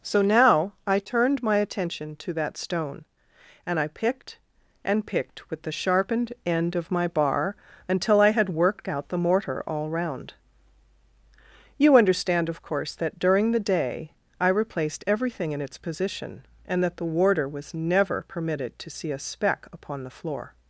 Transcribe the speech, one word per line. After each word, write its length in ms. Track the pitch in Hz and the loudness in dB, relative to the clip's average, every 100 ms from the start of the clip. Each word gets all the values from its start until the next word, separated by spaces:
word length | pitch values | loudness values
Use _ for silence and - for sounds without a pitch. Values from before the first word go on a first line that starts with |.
So 200 | - 202 | 0 2
now 500 | 196 220 254 156 190 _ - | 4 6 6 6 2 _ 0
I 120 | 196 | 0
turned 440 | - 240 247 277 | 0 0 2 0
my 140 | 226 208 | 2 0
attention 580 | 208 - 175 - 156 151 | 0 -2 -4 -6 -10 -8
to 160 | - | -6
that 240 | 160 151 - | -4 -4 -6
stone, 480 | - 170 151 - - _ _ _ - - | -6 -4 -4 -8 -18 _ _ _ -20 -16
and 140 | - 170 | -4 -2
I 80 | 151 | -2
picked 520 | - 226 262 - - _ _ _ _ | -2 -2 -2 -14 -20 _ _ _ _
and 220 | - 214 | -2 -2
picked 440 | 208 180 - - - | 0 -4 -4 -14 -10
with 100 | 160 | -8
the 100 | 156 | -8
sharpened 640 | - 190 185 190 233 240 - 175 | -4 0 2 2 -2 -2 -6 -2
end 280 | 165 170 | 0 0
of 180 | 175 165 | -2 -2
my 140 | 180 175 | -2 0
bar 500 | 160 147 139 170 - - - - | 0 2 2 -2 -6 -20 -20 -4
until 320 | 185 208 208 | -2 2 4
I 100 | 208 | 6
had 220 | 220 190 | 4 0
worked 380 | 160 175 - - | 2 2 0 -6
out 200 | 143 - | -6 -4
the 100 | 175 | -2
mortar 440 | 175 185 - 131 - | 2 2 0 -6 -4
all 220 | 156 156 | -4 -4
round. 460 | 165 170 127 131 - _ _ _ _ _ _ _ _ _ _ - - - _ | -4 -4 -6 -12 -18 _ _ _ _ _ _ _ _ _ _ -20 -20 -20 _
You 180 | 294 262 | 6 8
understand, 520 | 196 180 - 175 165 | 6 2 0 0 0
of 120 | 165 | -6
course, 320 | - 147 147 | -6 -4 -4
that 240 | - 160 - | -4 -6 0
during 340 | 180 196 220 | 2 4 2
the 80 | 233 | 0
day 520 | 196 185 131 - 151 _ _ _ | 0 0 0 -4 -10 _ _ _
I 100 | 185 | 0
replaced 560 | 190 220 - 156 - - | 2 -2 -2 -4 -4 -2
everything 460 | 208 254 - 160 | 0 -2 -4 -4
in 100 | 147 | -4
its 160 | 139 - | -6 -8
position, 680 | 175 156 196 - 113 104 - _ - | -10 -4 -4 -4 -12 -12 -20 _ -4
and 180 | 180 | 0
that 140 | 180 175 | 0 -2
the 80 | 170 | -4
warder 420 | 160 190 185 139 | 2 4 2 0
was 240 | 143 147 | -6 -8
never 500 | 160 165 185 196 - | -6 0 2 2 -2
permitted 560 | - 180 165 147 127 - | -6 -6 -4 -4 -6 -8
to 100 | - | -14
see 220 | - 156 | -10 -6
a 60 | 147 | -6
speck 480 | - - 202 - - | -8 -4 -2 -2 -8
upon 320 | 180 - 143 | -18 -10 -10
the 60 | 131 | -10
floor. 460 | - 165 139 110 _ | -10 -8 -8 -10 _